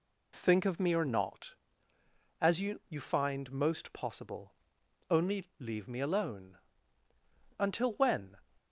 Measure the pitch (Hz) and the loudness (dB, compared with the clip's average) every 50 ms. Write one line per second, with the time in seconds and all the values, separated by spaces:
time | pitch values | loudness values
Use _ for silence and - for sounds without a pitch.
0 | _ _ _ _ _ _ - - - - 180 185 - 196 170 175 185 175 170 165 | _ _ _ _ _ _ -20 0 4 4 4 6 4 2 0 2 2 2 4 2
1 | 160 139 113 107 98 98 - - - - - _ _ _ _ _ _ _ _ _ | 2 2 2 0 0 0 -6 -14 -16 -16 -16 _ _ _ _ _ _ _ _ _
2 | _ _ _ _ _ _ _ _ 170 165 175 160 196 202 208 - _ _ 156 147 | _ _ _ _ _ _ _ _ 2 2 4 2 -2 -4 -4 -6 _ _ -8 -8
3 | - - - 147 139 143 139 139 139 135 131 135 139 156 165 - - - - - | -4 0 0 2 2 2 0 -2 -6 -6 -2 0 0 0 0 -2 -8 -14 -10 -8
4 | - 117 - - 120 104 101 98 101 98 _ _ _ _ _ _ _ _ _ _ | -8 -6 -6 -8 -10 -8 -10 -10 -10 -14 _ _ _ _ _ _ _ _ _ _
5 | _ _ 175 160 170 185 202 196 - _ _ _ 127 113 110 107 98 127 120 123 | _ _ 2 2 2 0 -2 -4 -6 _ _ _ -6 -4 -4 -4 -4 -6 -4 -4
6 | 139 147 180 208 196 143 107 98 95 92 98 - _ _ _ _ _ _ _ _ | -2 0 0 -2 -2 -2 -6 -10 -12 -18 -20 -20 _ _ _ _ _ _ _ _
7 | _ _ _ _ _ _ _ _ - - _ - 202 196 196 - 240 254 208 - | _ _ _ _ _ _ _ _ -20 -20 _ 0 0 0 2 0 0 0 2 2
8 | 269 262 185 110 95 95 98 - _ _ _ _ _ _ | 2 4 4 0 -4 -10 -18 -20 _ _ _ _ _ _